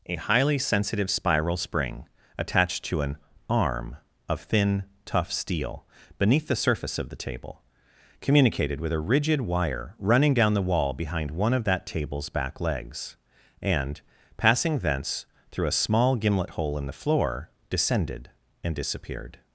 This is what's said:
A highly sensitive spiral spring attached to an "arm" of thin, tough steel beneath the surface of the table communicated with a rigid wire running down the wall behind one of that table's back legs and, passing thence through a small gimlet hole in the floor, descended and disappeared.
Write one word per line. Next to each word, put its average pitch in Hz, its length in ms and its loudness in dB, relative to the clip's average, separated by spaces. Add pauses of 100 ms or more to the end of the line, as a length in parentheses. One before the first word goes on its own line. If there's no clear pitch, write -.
A 87 80 -2
highly 131 420 2
sensitive 101 520 0
spiral 85 480 2
spring 62 480 -4 (320)
attached - 480 0
to 82 160 0
an 71 160 -2 (320)
"arm" 62 480 -2 (320)
of 80 120 -2
thin, 101 440 2 (200)
tough - 280 -2
steel 69 520 -4 (340)
beneath 113 280 4
the - 80 0
surface - 440 0
of 69 100 -6
the - 60 -10
table - 480 -10 (560)
communicated 110 600 4
with 80 120 0
a 80 80 2
rigid 143 420 0
wire 82 580 -2
running 127 340 4
down 107 220 4
the 98 60 2
wall 82 300 2
behind 78 380 -4
one 101 240 0
of 123 120 0
that 95 200 0
table's 73 440 -4
back 65 300 -4
legs 67 560 -4 (460)
and, 73 400 -2 (360)
passing 123 420 2
thence 69 480 -2 (240)
through 85 160 -2
a 78 40 0
small 123 440 2
gimlet 101 360 0
hole 73 280 -2
in 69 80 -4
the 69 40 -6
floor, 82 600 -2 (180)
descended 80 600 -2 (340)
and 85 100 -2
disappeared. - 680 -8 (160)